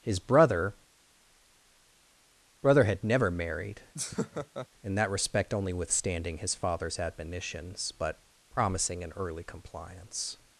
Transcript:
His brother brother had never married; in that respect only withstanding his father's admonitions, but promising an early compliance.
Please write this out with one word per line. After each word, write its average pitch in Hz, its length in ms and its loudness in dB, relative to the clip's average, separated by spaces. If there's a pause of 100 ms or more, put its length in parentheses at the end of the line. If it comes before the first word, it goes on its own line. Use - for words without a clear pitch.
His 101 160 0
brother 110 560 6 (1900)
brother 139 260 8
had 101 180 0
never 110 260 4
married; 87 540 -4 (1000)
in 98 120 -2
that 104 160 2
respect - 420 -2
only 95 220 -2
withstanding 85 640 -2
his - 160 -4
father's 85 440 -4
admonitions, 85 920 -8
but - 320 -6 (260)
promising 92 540 0
an 82 100 -10
early 85 300 -8
compliance. - 960 -12 (200)